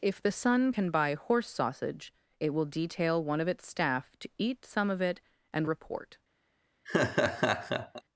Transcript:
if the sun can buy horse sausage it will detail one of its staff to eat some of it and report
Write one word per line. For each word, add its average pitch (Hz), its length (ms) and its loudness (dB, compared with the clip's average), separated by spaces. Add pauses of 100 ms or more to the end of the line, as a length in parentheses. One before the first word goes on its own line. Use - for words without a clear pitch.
if 196 180 0
the 208 120 2
sun 247 420 2
can 190 200 0
buy 151 240 4
horse 233 340 0
sausage - 640 -4 (260)
it 151 140 0
will 156 120 2
detail 165 560 0
one 151 200 0
of 170 80 0
its - 180 -6
staff 135 520 -2
to - 180 -12
eat 240 260 -2
some 208 260 -2
of 185 120 -2
it 180 180 -2 (320)
and 156 160 0
report - 540 -6 (2000)